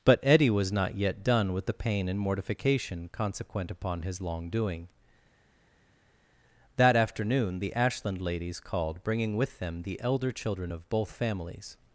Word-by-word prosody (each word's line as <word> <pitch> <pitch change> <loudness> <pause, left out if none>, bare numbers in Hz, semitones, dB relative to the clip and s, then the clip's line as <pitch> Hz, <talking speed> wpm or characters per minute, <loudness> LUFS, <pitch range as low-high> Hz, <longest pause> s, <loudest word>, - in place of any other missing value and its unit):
But 130 -3 +8
Eddie 145 0 +8
was 100 -3 +2
not 100 +1 0
yet 100 0 -1
done 110 -6 +3
with 95 +2 -4
the - - 0
pain 100 -5 -2
and 95 +2 -2
mortification 100 -1 -1
consequent 100 -3 -5
upon 90 -1 -5
his 95 +2 -6
long 85 -1 -5
doing. 90 -6 -2 1.9
That 125 -1 +8
afternoon 110 -3 +1
the 100 +1 -4
Ashland 115 -6 0
ladies 85 0 -4
called 85 0 -4
bringing 110 -1 -1
with 135 +2 -1
them 85 -1 -6
the 95 0 -7
elder 130 +1 0
children 95 -6 -5
of 85 0 -11
both 110 -3 -1
families. 95 -8 -5
100 Hz, 155 wpm, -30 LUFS, 90-115 Hz, 1.9 s, But